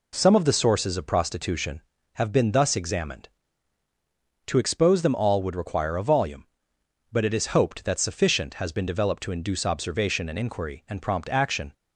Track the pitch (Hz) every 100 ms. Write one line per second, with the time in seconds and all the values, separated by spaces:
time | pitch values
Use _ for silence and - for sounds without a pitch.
0 | _ - 185 214 151 - 120 104 98 90
1 | 78 92 85 87 - 82 82 73 _ _
2 | _ - 110 120 113 120 143 104 82 92
3 | 78 62 - _ _ _ _ _ _ _
4 | _ _ _ _ - 131 - - 165 190
5 | 160 127 104 101 95 87 85 87 78 85
6 | 113 151 85 69 _ _ _ _ _ _
7 | _ 117 107 110 - 170 98 - - 92
8 | - - - - 71 - 90 101 90 90
9 | 104 85 - 87 90 92 98 85 - 82
10 | 101 - 82 82 120 - 80 69 _ 101
11 | - 92 - 135 139 - 73 _ _